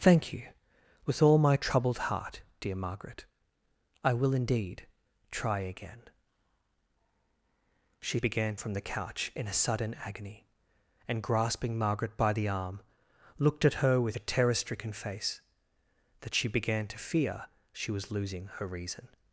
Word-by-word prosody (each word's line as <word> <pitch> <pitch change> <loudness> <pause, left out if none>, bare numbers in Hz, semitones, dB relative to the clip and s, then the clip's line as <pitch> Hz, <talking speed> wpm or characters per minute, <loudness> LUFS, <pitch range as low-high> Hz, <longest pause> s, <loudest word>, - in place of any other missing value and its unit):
"Thank 175 -4 +8
you, - - -9 0.6
with - - -1
all 155 0 +10
my 145 -2 +7
troubled 125 -3 +2
heart, - - -5 0.2
dear 100 - -4
Margaret. 95 0 -8 0.8
I 130 -2 +4
will 135 +2 +3
indeed 120 -7 -1 0.4
try 105 -3 -1
again." 95 -1 -10 1.9
She - - -1
began 110 -3 0
from 105 +1 -6
the 100 - -3
couch - - -4
in 130 - -4
a 100 - -6
sudden 110 +1 +2
agony, 105 -1 -11 0.6
and 115 -2 -2
grasping 115 +1 0
Margaret 105 +1 -1
by 110 -1 +4
the 105 -1 -1
arm, 95 0 -4 0.6
looked 150 +1 +3
at 150 0 +5
her 130 -1 +6
with 115 0 0
a 120 - -7
terror 120 -2 +3
stricken 110 -1 -2
face, 105 -1 -4 0.8
that - - -9
she - - +4
began 110 -1 0
to 110 +1 -10
fear 155 -6 0 0.3
she - - -4
was 100 0 -5
losing 95 -2 -4
her 100 - -3
reason. 90 -1 -8
110 Hz, 145 wpm, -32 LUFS, 100-125 Hz, 1.9 s, all